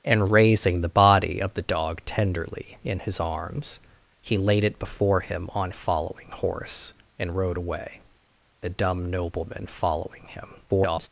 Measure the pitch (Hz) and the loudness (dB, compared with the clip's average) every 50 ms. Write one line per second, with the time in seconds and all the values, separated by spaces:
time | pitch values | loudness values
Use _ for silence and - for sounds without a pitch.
0 | - - 117 107 101 98 107 107 110 113 110 104 - 95 87 87 85 82 - 104 | 2 2 2 4 4 6 6 6 8 8 6 6 4 4 2 2 -2 2 6 8
1 | 101 101 98 95 95 90 85 95 95 98 - - 90 - 92 82 80 80 82 - | 8 8 8 6 4 0 -4 -4 -4 -4 -4 -6 -4 -2 -2 -2 -2 -4 -6 -8
2 | _ - - - 107 98 87 85 - - - - - - - - - - 98 95 | _ -6 -2 0 0 0 0 -2 -6 -8 -10 -12 -12 -14 -18 -12 -8 -6 -6 -6
3 | - 107 - - 85 82 80 80 85 87 - 143 151 - - - - - - _ | -4 -2 0 0 0 -2 -4 -6 -8 -8 -8 -8 -6 -6 -8 -8 -12 -20 -20 _
4 | _ _ _ _ _ - 113 98 95 101 104 104 104 104 - - - - - - | _ _ _ _ _ -2 -2 0 2 2 2 4 2 0 -2 -4 -12 -12 -4 0
5 | 101 98 98 92 - - 92 87 92 - - 101 92 90 85 - - - 87 78 | 2 2 2 0 0 -4 -8 -8 -8 -6 -6 -6 -6 -6 -8 -6 -2 0 0 0
6 | 82 90 - - - - - - - 92 87 - - - - - - - - _ | -2 -4 -8 -14 -16 -18 -8 -4 -4 -4 -4 -6 -6 -4 -4 -4 -4 -6 -8 _
7 | _ _ _ - 104 87 87 92 95 90 87 90 87 85 80 - - - - - | _ _ _ -8 -6 -4 -2 -2 -2 -2 -2 -4 -4 -4 -6 -6 -8 -12 -16 -18
8 | - _ _ _ _ _ _ _ _ _ _ _ - 92 90 - 101 92 92 90 | -20 _ _ _ _ _ _ _ _ _ _ _ -8 -8 -2 0 0 0 0 -2
9 | 90 87 90 90 87 87 - 85 82 80 - - - - - - - 87 78 80 | -4 -4 -2 -2 -4 -4 -4 -6 -6 -6 -8 -12 -12 -12 -6 -2 0 0 0 0
10 | - - - - - - - - - - - - _ _ 101 95 95 87 80 85 | -4 -8 -12 -16 -20 -16 -16 -16 -16 -16 -20 -20 _ _ 0 2 2 2 0 -4
11 | - - | -4 -6